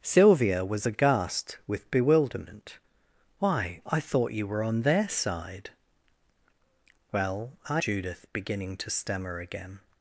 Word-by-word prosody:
Sylvia 125 - +6
was 105 +3 -3
aghast 130 +2 +1
with - - -6
bewilderment. 140 +1 +1 0.6
"Why, 90 - -1
I 160 - 0
thought 135 -6 0
you 105 -1 -4
were 105 +2 -3
on 110 +1 -1
their 190 - +3
side!" 90 - -4 1.4
"Well, 100 +5 -3 0.2
I 155 +3 0
Judith, 95 - -4
beginning 100 -3 -6
to - - -7
stammer 95 -3 -3
again. 95 +2 -11
105 Hz, 120 wpm, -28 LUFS, 95-140 Hz, 1.4 s, Sylvia